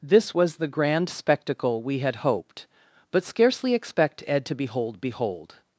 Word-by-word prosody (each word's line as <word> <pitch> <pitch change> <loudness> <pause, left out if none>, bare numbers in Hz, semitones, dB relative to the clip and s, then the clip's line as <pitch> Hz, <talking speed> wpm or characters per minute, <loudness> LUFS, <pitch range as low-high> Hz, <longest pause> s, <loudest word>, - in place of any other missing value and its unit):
This 205 +8 +5
was 175 -2 +2
the 160 -1 -3
grand 155 +4 +1
spectacle 130 -6 0
we 135 +2 -3
had 130 -1 -3
hoped, - - -2 0.5
but 185 0 +3
scarcely 245 +3 +3
expect 160 -10 0
ed 140 -3 0
to 155 - -4
behold 120 -6 -4
behold. 105 -7 -6
150 Hz, 155 wpm, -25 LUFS, 130-175 Hz, 0.5 s, This